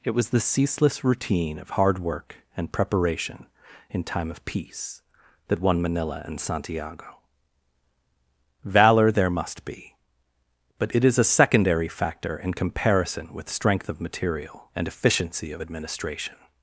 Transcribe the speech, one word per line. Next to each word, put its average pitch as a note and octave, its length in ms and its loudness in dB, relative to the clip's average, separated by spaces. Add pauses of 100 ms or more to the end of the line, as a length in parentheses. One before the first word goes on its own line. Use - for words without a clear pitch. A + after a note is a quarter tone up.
It B2 80 -2
was A#2 180 0
the B2 100 4
ceaseless - 640 2
routine E2+ 560 0
of - 120 -14
hard G2 280 2
work E2+ 380 -6 (200)
and E2 140 -6
preparation - 760 -2 (440)
in F2+ 140 -4
time E2 280 -4
of - 140 -14
peace - 560 -10 (460)
that - 120 0
won F2 220 2
Manila E2+ 440 -4
and D2+ 140 -10
Santiago. D#2+ 680 -8 (1600)
Valor A2 480 6
there G2 180 2
must - 340 -4
be, - 320 -12 (840)
but - 160 -2
it A#2+ 100 6
is B2 140 6
a A#2+ 40 4
secondary F2+ 640 4
factor E2 480 -4
in F2+ 180 -4
comparison - 800 0
with - 160 -10
strength - 400 0
of E2 120 -8
material E2 760 -6
and F2+ 120 -4
efficiency - 640 -2
of E2 120 -10
administration. D#2+ 760 -10 (280)